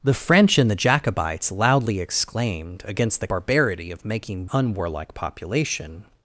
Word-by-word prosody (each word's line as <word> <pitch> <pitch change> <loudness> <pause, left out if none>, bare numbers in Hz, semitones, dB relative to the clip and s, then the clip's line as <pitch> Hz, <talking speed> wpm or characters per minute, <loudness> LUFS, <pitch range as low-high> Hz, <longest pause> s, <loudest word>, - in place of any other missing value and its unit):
The 140 -1 +3
French 200 - +6
and 125 -6 +5
the 105 - 0
Jacobites 80 -2 +1
loudly 115 0 +2
exclaimed 90 -1 -3
against 110 +1 -1
the - - -5
barbarity 90 - 0
of 85 +2 -14
making 105 -4 -7
unwarlike 95 - -3
population. 105 - -5
105 Hz, 135 wpm, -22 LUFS, 90-130 Hz, -, French